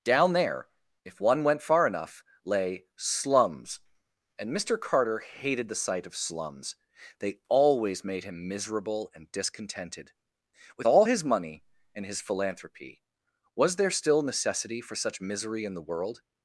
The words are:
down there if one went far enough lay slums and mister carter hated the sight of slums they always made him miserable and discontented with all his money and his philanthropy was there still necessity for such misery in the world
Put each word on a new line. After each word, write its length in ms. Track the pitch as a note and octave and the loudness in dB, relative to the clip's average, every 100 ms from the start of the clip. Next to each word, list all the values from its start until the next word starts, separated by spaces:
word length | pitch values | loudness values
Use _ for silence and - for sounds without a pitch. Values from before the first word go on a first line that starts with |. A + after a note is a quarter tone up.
down 300 | - C3 F3+ | 4 6 6
there 340 | F3 C#3 B1+ - _ _ _ | 4 0 -2 -10 _ _ _
if 160 | - - | -20 0
one 220 | G#2 C#3+ | 2 4
went 180 | D3 D3 | 2 0
far 240 | - D#3+ | 2 4
enough 380 | C#3+ F2 D#2+ - _ _ | 4 0 -8 -14 _ _
lay 420 | F2+ G2+ F#2 F#2 _ - | -2 0 0 -6 _ -8
slums 840 | - - C#3 C3+ G#2 C#2+ - - _ _ _ _ _ - | -4 -4 4 4 4 0 -14 -16 _ _ _ _ _ -12
and 120 | G#2+ | -6
mister 240 | F3+ - | -4 -2
carter 440 | A3 - D3 A#2 A2 | -4 2 2 2 -2
hated 480 | - - C#3 B2 A2 | -8 -8 -4 -2 -4
the 80 | |
sight 320 | G#2 - F#2 F2 | -4 -2 -4 -6
of 80 | |
slums 600 | - - E2 D#2 C#2 C2+ - _ _ - _ | -8 -6 -6 -8 -8 -14 -14 _ _ -20 _
they 220 | G2+ - _ | -8 -8 _
always 540 | C3 D3 C3+ G#2+ F#2 | 4 6 4 0 -4
made 200 | G2 F#2 | -6 -8
him 240 | F#2+ E2+ F2+ | -8 -10 -8
miserable 640 | G2+ G2+ G#2+ G2+ G#2+ G#2 | -8 -4 -6 -4 -6 -6
and 180 | D#2+ D#2 | -14 -10
discontented 840 | G2 F#2+ - G#2 G2+ F2 E2 - _ _ _ _ _ - | -6 -6 -8 -12 -12 -12 -14 -18 _ _ _ _ _ -20
with 140 | - A#2 | 0 6
all 200 | D#3 | 8
his 200 | G#3+ A#3+ | 6 2
money 400 | D3+ G#2+ D#2+ D#2 _ _ _ G#2 | 2 0 0 -14 _ _ _ -12
and 100 | G2 | -8
his 140 | G2+ | -8
philanthropy 840 | - G2 G2 F2+ F2 - C2 - _ _ _ _ _ - | -4 0 0 -4 -16 -16 -18 -18 _ _ _ _ _ 0
was 220 | D#3+ F3+ | 2 2
there 140 | G3 | 0
still 300 | - D#3 D3+ | 2 4 4
necessity 600 | C#3+ - A2 F#2+ G#2 A#2 | 2 -2 -2 -2 -6 -8
for 140 | - G#2+ | -8 -6
such 260 | A2+ - | -6 -6
misery 420 | F#2+ G2+ A2 A2 | -6 -6 -4 -4
in 120 | G#2 F2+ | -4 -8
the 120 | D#2 | -6
world 320 | E2+ F#2+ B2 _ _ | -4 -4 -8 _ _